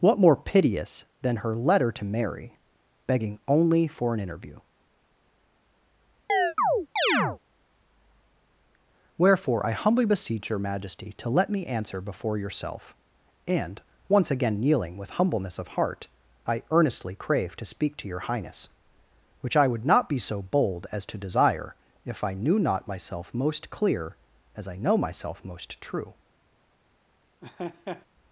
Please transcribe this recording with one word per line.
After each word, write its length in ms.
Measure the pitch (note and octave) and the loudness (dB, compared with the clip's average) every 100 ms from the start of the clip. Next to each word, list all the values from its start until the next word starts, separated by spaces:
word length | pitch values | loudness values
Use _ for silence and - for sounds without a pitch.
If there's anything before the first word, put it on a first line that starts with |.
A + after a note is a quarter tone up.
What 160 | F3+ A3 | 6 8
more 180 | F3+ | 8
piteous 680 | C3+ - G3 D3+ F2 - - - _ | 6 4 4 4 0 -4 -6 -8 _
than 160 | B2+ A2+ | -2 0
her 180 | A#2 | -2
letter 360 | A2+ C3 F#3+ A#2+ | 0 4 4 2
to 140 | - | 0
Mary, 520 | G2+ A2 G#2 - A#2+ _ _ _ _ _ | -4 -2 -2 -4 -12 _ _ _ _ _
begging 320 | - B2+ G#2+ G#2 - | -2 0 0 -6 2
only 400 | D3 E3+ E3 E3 | 4 6 4 2
for 280 | - A#2+ | 0 -2
an 40 | A2+ | 0
interview: 380 | F#2+ E2 D2+ D2 _ _ _ _ _ _ _ _ _ _ _ _ _ _ _ _ - - E5 E5 A5 B4+ D#4 G5+ C5+ C#4 D3 G2+ _ _ _ _ _ _ _ _ _ _ _ _ _ _ _ _ _ | -4 -8 -12 -16 _ _ _ _ _ _ _ _ _ _ _ _ _ _ _ _ -2 2 2 0 0 0 0 0 2 2 0 -4 _ _ _ _ _ _ _ _ _ _ _ _ _ _ _ _ _
"Wherefore 480 | - F#3 F#3+ - A#2 | 2 4 4 2 0
I 100 | A2+ | 0
humbly 340 | A2 G#3+ A#3+ A3+ | 0 2 2 2
beseech 420 | G3+ - A2+ - | 0 0 -4 -2
your 100 | G#2 | -4
Majesty 540 | G2 G2 F#2+ - G2 - | -2 -4 -6 -10 -12 -8
to 100 | A#2+ | -2
let 220 | C#3 F#3+ | 0 0
me 160 | G3+ - | -4 -4
answer 340 | A#2 G#2+ F#2+ | -4 -4 -8
before 380 | G2 F#2+ A2 G#2+ | -8 -6 -4 -4
yourself; 580 | G2 - D#2+ - - - _ _ _ _ - | -4 -6 -8 -10 -16 -20 _ _ _ _ -4
and, 360 | F3 E2+ G2 _ _ _ | -2 -2 -10 _ _ _
once 220 | G3+ - | 2 4
again 280 | C3 B2 G#2 | 0 0 0
kneeling 380 | C3 C#3+ E2+ F#2 | 2 2 0 -8
with 240 | G2 - | -8 0
humbleness 380 | G3+ A2+ F#2+ - | 0 0 -4 -8
of 180 | F2+ - | -8 -2
heart, 320 | A#2 - - _ _ _ - | -4 -4 -16 _ _ _ -4
I 160 | A#2 - | -4 2
earnestly 440 | D#3+ D3+ - F#2 | 4 4 0 -8
crave 440 | G2 - C#3+ F2+ - | -10 -2 0 0 -6
to 80 | - | -10
speak 320 | - D3+ - | -4 -4 -4
to 100 | G2 | -8
your 120 | F2+ | -8
Highness, 500 | - A#2+ D#2 - - _ _ _ _ _ _ _ | -4 -6 -6 -10 -12 _ _ _ _ _ _ _
which 160 | C3 D3+ | 0 2
I 100 | C3+ | 4
would 160 | A#2 | 2
not 240 | B2 A3 A3 | 4 4 4
be 100 | C3+ | -2
so 240 | - G#2 | -2 -4
bold 440 | F#2+ C#3+ A2 F2 - | 0 2 2 -2 -6
as 120 | G#2+ | -8
to 200 | - G2+ | -6 -8
desire 520 | F#2+ G#2+ C#3 E2 - - _ _ - | -2 4 4 2 -8 -14 _ _ -12
if 180 | A2+ | -4
I 80 | G2+ | -4
knew 260 | F#2+ A#2+ G#3+ | -2 0 2
not 300 | D3 F#2+ - | 2 0 -2
myself 460 | F#2+ - F2 E2+ | -8 -6 -8 -6
most 360 | A#2 C#3+ D3+ - | -2 -2 -4 -12
clear, 460 | - G#3 G#2+ E2 - _ _ _ - | -2 0 0 -4 -12 _ _ _ -12
as 100 | F#2+ | -10
I 100 | F2+ | -4
know 200 | C3 G#3+ | 0 0
myself 480 | E2+ - D#2+ E2 | 0 -4 -6 -10
most 340 | F#2+ F2 - - | -12 -12 -12 -14
true." 320 | - F3 F#2+ - _ _ _ _ _ _ _ _ _ _ _ _ B2+ - F3 - - F3 _ _ _ | -10 -8 -10 -16 _ _ _ _ _ _ _ _ _ _ _ _ -20 -10 -12 -10 -12 -12 _ _ _